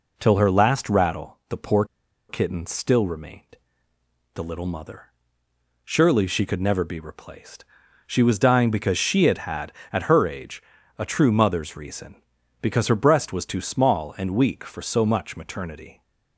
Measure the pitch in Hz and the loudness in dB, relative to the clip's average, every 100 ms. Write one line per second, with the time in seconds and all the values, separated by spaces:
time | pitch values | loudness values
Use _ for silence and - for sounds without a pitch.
0 | _ _ 113 101 104 92 110 135 - 101 | _ _ 2 4 4 4 4 2 0 2
1 | 87 80 - _ _ - - 104 107 _ | 2 -2 -12 _ _ -12 0 0 0 _
2 | _ _ _ - 90 87 - - - 123 | _ _ _ -4 -2 -2 -8 -8 0 0
3 | 98 80 76 - _ - _ _ _ _ | 0 -6 -12 -18 _ -20 _ _ _ _
4 | _ _ _ - 82 80 90 80 - - | _ _ _ -10 -8 -6 -6 -8 -10 -18
5 | - _ _ _ _ _ _ _ - - | -20 _ _ _ _ _ _ _ -6 2
6 | 165 123 95 - 101 101 98 95 82 82 | 4 4 0 -2 -2 0 0 0 -2 -6
7 | 76 - - - - - - _ _ _ | -12 -18 -20 -20 -20 -20 -20 _ _ _
8 | _ - 120 104 127 127 117 107 107 90 | _ 2 2 4 4 4 2 0 -2 -2
9 | - 196 156 92 - 78 78 - - 101 | 0 2 2 0 -6 -8 -10 -16 -6 -6
10 | - 160 90 69 64 - _ _ _ - | 2 2 2 -6 -14 -18 _ _ _ -10
11 | 120 - 135 107 107 87 76 - 73 - | -8 2 4 6 2 2 -6 -14 -14 -14
12 | 73 - _ _ _ _ 113 120 113 110 | -18 -20 _ _ _ _ -2 -2 0 4
13 | 139 156 - 92 - 92 - - 131 90 | 4 4 0 -8 -6 -8 -6 0 2 0
14 | 73 - 95 101 131 - - - - 117 | -4 -6 -4 2 2 0 -14 -12 -4 0
15 | 110 110 - - 85 - 87 76 90 87 | 0 0 -4 -14 -12 -10 -10 -10 -18 _
16 | _ _ _ | _ _ _